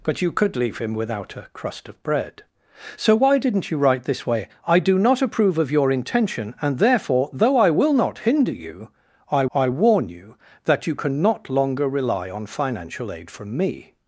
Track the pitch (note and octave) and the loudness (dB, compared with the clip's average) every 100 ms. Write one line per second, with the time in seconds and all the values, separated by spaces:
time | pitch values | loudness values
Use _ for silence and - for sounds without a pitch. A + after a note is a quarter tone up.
0 | - D#3 F3+ - G#3 B2+ A#2+ F#2+ A2+ A2 | -4 -2 -2 0 0 0 -4 -2 -4 -4
1 | A2 G#2+ F#2+ G#2+ - - G#2+ - - - | -4 -6 -8 -14 -16 -10 -10 -8 -16 -10
2 | - D3 F2+ - _ _ _ - - - | -2 -2 -2 -12 _ _ _ -20 -20 -2
3 | - G#3+ C4+ C#4 C4 G3+ - D3+ C#3 C3 | 2 4 4 4 2 -2 -2 2 4 4
4 | B2+ B2+ - A#2 F#2+ _ - E3+ F3 F#3+ | 0 -4 0 -2 -4 _ 2 2 4 2
5 | A3 B3+ C4+ - G3+ D#3 C#3 D3 C3+ C3 | 2 2 0 2 2 2 0 2 2 0
6 | B2+ A#3+ G#3+ - G#2+ - D3 C3 A3 B3 | 0 -2 0 -4 -8 -4 -2 2 2 2
7 | - B2+ C#3 C3 A#3 C4+ F#3+ D#3 D4+ C#4 | 2 0 0 0 2 4 4 4 4 2
8 | C#3 - A3+ D4+ G#3+ G2 D#2+ F2 G#2+ _ | 0 0 0 2 0 -2 -10 -12 -16 _
9 | _ _ _ C#3+ C3 C#3+ C3 C3 A3+ G#3 | _ _ _ 0 0 0 0 2 2 2
10 | G2 F2 G#2 - _ _ - C#3+ - D3 | 0 -10 -18 -20 _ _ -2 0 0 -4
11 | C#3+ C#3 G3 G3 - C3+ C3+ C3 C#3 C#3 | -4 0 0 0 -2 0 0 0 -2 -2
12 | B2+ G2 F#2 G2+ G#2 - C3+ G#2+ E2 - | -2 -2 -4 -10 -10 -6 -4 -4 -8 -10
13 | A2+ E2+ E2 - G2+ B2+ F3+ C2+ - _ | -8 -10 -14 -14 -8 -4 -4 -4 -16 _